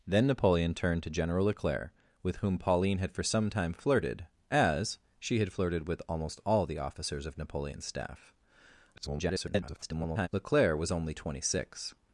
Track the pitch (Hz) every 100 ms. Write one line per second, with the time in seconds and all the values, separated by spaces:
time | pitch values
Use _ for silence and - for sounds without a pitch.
0 | - 98 135 131 98 85 85 82 90 85
1 | 82 78 82 90 101 101 80 67 - _
2 | _ _ 92 - 101 90 - 90 98 95
3 | 92 - 90 110 107 107 85 87 143 127
4 | 65 52 85 _ _ 147 101 76 107 -
5 | _ _ - 117 98 - 90 85 78 82
6 | - 80 78 - - 107 80 76 69 -
7 | 80 71 76 76 73 73 71 - - -
8 | - - - _ _ _ - - _ -
9 | - 73 85 92 - 101 85 78 - 80
10 | 82 80 90 98 - 151 104 76 82 87
11 | 80 76 80 69 - 80 - - - -
12 | _